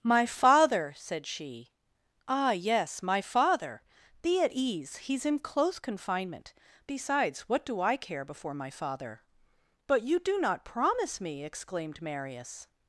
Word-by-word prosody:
"My 235 Hz, 0 st, +6 dB
father!" 255 Hz, -, +6 dB
said 160 Hz, +1 st, -7 dB
she. 125 Hz, -5 st, -9 dB, 0.6 s
"Ah 265 Hz, -1 st, +3 dB
yes, 215 Hz, +2 st, 0 dB
my 190 Hz, +2 st, +2 dB
father! 265 Hz, -, +2 dB, 0.4 s
Be 350 Hz, +2 st, +3 dB
at 310 Hz, -, +3 dB
ease. 230 Hz, -, -3 dB
He's 270 Hz, +1 st, -3 dB
in 295 Hz, 0 st, +2 dB
close 295 Hz, +5 st, 0 dB
confinement. 190 Hz, -5 st, -6 dB, 0.3 s
Besides, 280 Hz, -1 st, 0 dB
what 265 Hz, +5 st, -1 dB
do 235 Hz, -7 st, -4 dB
I 230 Hz, +8 st, +3 dB
care 140 Hz, -, -8 dB
before 150 Hz, +1 st, -10 dB
my 135 Hz, -2 st, -8 dB
father!" 130 Hz, -5 st, -8 dB, 0.6 s
"But 270 Hz, -5 st, +4 dB
you 330 Hz, +9 st, +2 dB
do 390 Hz, +2 st, 0 dB
not -, -, 0 dB
promise 410 Hz, -, 0 dB
me!" 150 Hz, -6 st, -7 dB
exclaimed 160 Hz, 0 st, -8 dB
Marius. 135 Hz, -5 st, -9 dB
225 Hz, 145 wpm, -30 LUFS, -, 0.6 s, My